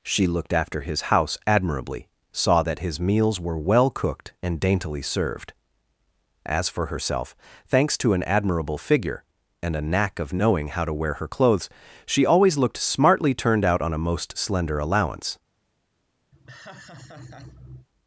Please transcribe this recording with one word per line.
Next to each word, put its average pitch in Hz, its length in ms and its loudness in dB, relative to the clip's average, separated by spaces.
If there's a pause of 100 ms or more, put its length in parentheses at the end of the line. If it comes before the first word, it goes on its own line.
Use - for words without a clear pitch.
She - 240 0
looked 85 260 -2
after 82 280 -2
his 76 220 -6
house 82 420 2
admirably, 69 600 0 (240)
saw 87 300 4
that 80 200 -2
his 80 200 -6
meals 104 400 2
were 82 180 -4
well 113 320 4
cooked - 420 -4 (120)
and 85 160 -2
daintily 85 420 0
served. - 520 -4 (920)
As 85 240 -2
for 82 180 -4
herself, 69 480 -4 (300)
thanks 139 320 2
to 110 160 2
an 87 100 2
admirable 85 540 0
figure, 92 460 -2 (380)
and 82 140 -2
a 76 60 -2
knack 90 380 -2
of 78 120 -4
knowing 90 380 2
how 82 160 -4
to 78 80 -4
wear 76 200 -4
her 78 140 -8
clothes, 117 400 2 (380)
she 139 200 2
always 175 320 4
looked 127 200 0
smartly 151 560 2
turned 110 320 2
out 87 160 2
on 80 100 -2
a 78 60 -2
most 82 400 -4
slender 82 400 -2
allowance. 76 600 -2 (2750)